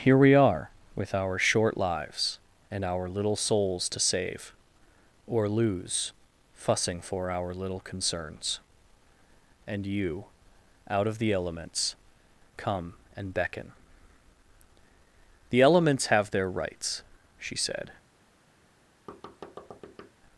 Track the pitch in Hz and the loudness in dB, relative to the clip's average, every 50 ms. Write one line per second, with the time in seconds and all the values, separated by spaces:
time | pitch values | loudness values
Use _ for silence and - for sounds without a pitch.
0 | - 131 131 135 139 139 139 139 139 117 90 71 58 - - - - - - - | 8 8 8 10 10 10 10 10 8 6 4 2 -6 -12 -18 -20 -20 -12 -8 -8
1 | 98 - - 98 95 95 92 92 - - - 113 110 110 - - 98 90 85 78 | -6 -4 -2 -2 -2 -2 -2 0 0 2 4 4 4 2 2 0 -2 -2 -2 -4
2 | 71 - - - - - - - _ _ _ _ _ _ 101 101 95 90 90 92 | -6 -8 -6 -6 -6 -6 -6 -10 _ _ _ _ _ _ -8 -6 -4 -2 -2 -4
3 | 92 90 90 101 101 104 104 - - - 113 104 101 95 90 90 - - - 101 | -4 -4 -4 -2 0 0 0 0 0 2 2 2 2 0 -2 -4 -4 -6 -4 -2
4 | - - - 92 92 90 - - - - - _ _ _ _ _ - _ _ _ | -2 0 0 -2 -2 -4 -8 -10 -14 -18 -20 _ _ _ _ _ -20 _ _ _
5 | _ _ _ _ _ - 123 117 104 104 104 110 117 110 95 90 90 - - - | _ _ _ _ _ -2 0 0 0 2 2 2 2 2 0 -2 -6 -6 -6 -6
6 | - - - _ - _ _ _ _ _ _ - - - 110 - - - 90 87 | -6 -6 -10 _ -20 _ _ _ _ _ _ -6 0 0 0 0 0 -4 -6 -8
7 | - - 98 92 92 90 90 90 90 90 90 92 95 95 92 92 - - - 95 | -8 -6 -6 -4 -4 -2 -4 -4 -4 -6 -6 -6 -6 -6 -6 -8 -8 -10 -8 -4
8 | - - - 85 80 78 82 - - - - - _ _ - _ _ _ - _ | -4 -4 -4 -4 -10 -12 -14 -10 -8 -8 -8 -8 _ _ -20 _ _ _ -20 _
9 | _ _ _ _ - _ - - _ _ - _ - - 107 98 98 98 98 101 | _ _ _ _ -20 _ -20 -20 _ _ -20 _ -10 -8 -8 -6 -6 -4 -4 -2
10 | 98 87 76 95 104 - _ _ _ - - - _ _ _ _ _ - 101 101 | -2 -4 -4 -8 -10 -16 _ _ _ -20 -20 -20 _ _ _ _ _ -4 -2 0
11 | 101 110 107 107 117 110 101 92 90 87 82 82 80 - - - - - - _ | 0 0 -2 -2 0 0 0 0 -2 -4 -6 -8 -12 -8 -6 -4 -4 -4 -6 _
12 | _ - _ _ _ _ _ _ - _ _ - - 113 101 92 85 85 - - | _ -20 _ _ _ _ _ _ -20 _ _ -6 -4 -4 -4 -4 -6 -10 -14 -18
13 | - - - - 98 95 90 90 87 - - - - - - - - _ - - | -20 -18 -12 -10 -10 -6 -4 -4 -4 -4 -6 -12 -14 -14 -20 -20 -20 _ -20 -20
14 | - - - _ _ - _ _ _ _ - - - _ _ - - _ _ _ | -20 -20 -20 _ _ -20 _ _ _ _ -20 -20 -20 _ _ -20 -20 _ _ _
15 | _ _ _ _ - - _ _ _ - - 123 131 143 165 180 165 151 139 127 | _ _ _ _ -20 -20 _ _ _ 0 6 6 8 8 8 6 6 4 2 2
16 | - - 117 107 101 - - 101 95 92 90 85 78 - - _ - - - - | 2 2 4 2 4 2 -2 -2 -2 -2 -4 -4 -6 -6 -8 _ -8 -8 -8 -8
17 | - - - - _ _ _ - - - - - - - - - - - - - | -12 -20 -20 -20 _ _ _ -16 -14 -10 -6 -6 -6 -6 -6 -8 -10 -12 -16 -20
18 | _ _ _ _ _ _ _ _ _ _ _ _ _ _ _ _ _ _ _ _ | _ _ _ _ _ _ _ _ _ _ _ _ _ _ _ _ _ _ _ _
19 | _ - - - - - - _ - - - - - - - - - - - - | _ -20 -18 -18 -20 -20 -18 _ -20 -18 -18 -20 -20 -20 -20 -20 -20 -20 -20 -20
20 | - - _ _ - - _ | -20 -20 _ _ -20 -20 _